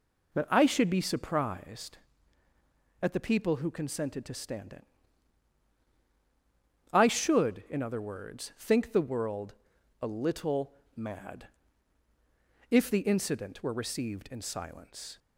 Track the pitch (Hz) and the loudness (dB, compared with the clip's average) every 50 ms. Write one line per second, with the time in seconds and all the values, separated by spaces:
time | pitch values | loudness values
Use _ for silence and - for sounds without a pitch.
0 | _ _ _ _ _ _ _ 147 151 - - 233 294 277 - - 240 175 185 185 | _ _ _ _ _ _ _ -4 -2 4 6 6 6 6 6 4 4 4 4 0
1 | - - - 139 - - 170 151 139 113 92 92 - - - - - - - - | 2 0 -2 -4 -2 0 0 0 0 0 -4 -8 -10 -14 -14 -14 -14 -16 -16 -20
2 | _ _ _ _ _ _ _ _ _ _ _ _ _ _ _ _ _ _ _ _ | _ _ _ _ _ _ _ _ _ _ _ _ _ _ _ _ _ _ _ _
3 | - 180 - - - - 226 214 - 180 156 127 147 170 - - 156 139 - - | -2 0 0 -2 0 2 2 2 4 2 0 2 0 -4 -2 -4 -6 -4 -4 -4
4 | 151 139 - 139 120 - 127 - - - 123 104 98 95 - - - _ _ _ | -4 -4 -4 -8 -8 -8 -10 -10 -8 -8 -8 -8 -8 -12 -16 -18 -20 _ _ _
5 | _ _ _ _ _ _ _ _ _ _ _ _ _ _ _ _ _ _ _ _ | _ _ _ _ _ _ _ _ _ _ _ _ _ _ _ _ _ _ _ _
6 | _ _ _ _ _ _ _ _ _ _ _ _ _ _ _ _ _ _ - 185 | _ _ _ _ _ _ _ _ _ _ _ _ _ _ _ _ _ _ 6 6
7 | 220 240 - - - - 311 240 156 113 92 90 - - - 143 131 113 123 113 | 6 6 4 0 2 4 4 4 4 4 0 -4 -10 -6 -4 -4 -4 -2 -4 -6
8 | 104 104 98 92 98 113 - 120 - - - - - - 220 240 220 - - 202 | -6 -6 -8 -8 -10 -12 -12 -12 -14 -14 -14 -18 2 4 4 4 4 4 2 2
9 | 156 123 131 120 113 110 104 101 104 101 - _ _ _ _ _ _ _ _ _ | 2 2 0 0 0 0 -2 -6 -8 -10 -12 _ _ _ _ _ _ _ _ _
10 | - 117 107 110 127 160 160 - - 160 143 139 139 139 - - _ _ _ 117 | -6 -4 -4 0 -2 -2 -2 0 -2 -2 0 0 -2 -4 -12 -20 _ _ _ -8
11 | 110 110 101 90 98 - - 87 - - _ _ _ _ _ _ _ _ _ _ | -8 -8 -8 -10 -12 -14 -14 -14 -18 -20 _ _ _ _ _ _ _ _ _ _
12 | _ _ _ _ _ _ _ _ _ _ _ _ _ _ 233 254 247 - 214 196 | _ _ _ _ _ _ _ _ _ _ _ _ _ _ 6 6 6 6 0 2
13 | - 202 202 190 - - 151 117 104 98 95 - - 135 113 120 113 - - - | 2 2 2 2 2 -2 -4 -4 -4 -10 -10 -6 -4 -4 -2 -2 -4 -4 -4 -4
14 | 123 113 101 95 - - 131 113 101 - - 92 85 82 85 85 87 _ - - | -4 -4 -4 -6 -8 -12 -12 -10 -8 -8 -8 -8 -8 -8 -12 -16 -18 _ -16 -16
15 | - - - _ _ _ _ | -14 -14 -16 _ _ _ _